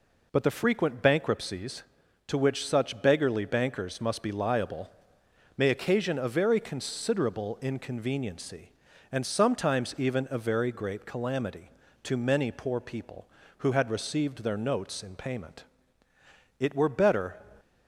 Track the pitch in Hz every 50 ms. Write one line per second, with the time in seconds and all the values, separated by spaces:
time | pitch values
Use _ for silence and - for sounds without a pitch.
0 | _ _ _ _ _ _ - 139 - 147 - - - 233 233 - 175 151 117 117
1 | 101 135 143 160 - - 107 - - - 101 90 95 127 - - - _ _ _
2 | _ _ _ _ _ - - 139 135 139 131 - - - - 139 127 - - 104
3 | - 139 143 156 151 131 113 107 101 92 - 117 123 139 - - 95 90 - -
4 | 117 113 110 - - 107 101 101 101 110 123 117 95 - - 78 92 - - -
5 | _ _ _ _ _ _ _ _ _ _ _ - 135 139 123 - - 180 185 214
6 | 180 180 160 131 127 123 113 160 190 220 233 214 - - 151 131 - - - -
7 | - - 226 202 156 113 92 110 104 101 117 - 135 135 135 127 - - 123 117
8 | 107 127 139 139 131 101 87 82 - - 95 80 76 - _ _ _ _ - -
9 | - _ - 131 123 - - - 208 240 247 - - 151 135 127 120 - - -
10 | 135 131 127 131 139 - 139 120 110 117 110 113 120 123 120 - 107 98 98 104
11 | - - - 123 120 123 135 135 120 92 87 85 87 - - _ _ _ _ _
12 | - - 135 123 120 127 135 147 143 117 107 - - 131 123 120 - - - 113
13 | - - 95 90 - _ _ - - - _ _ - 139 123 139 131 120 110 104
14 | - - - 151 147 143 131 - 110 113 104 104 110 135 135 98 95 - - -
15 | - 95 92 - - 135 127 117 85 78 - - - _ _ _ _ _ _ _
16 | _ _ _ _ _ - - _ _ _ _ _ 131 143 139 139 151 156 127 -
17 | 196 208 151 104 90 92 - - - - - - _ _ _ _ _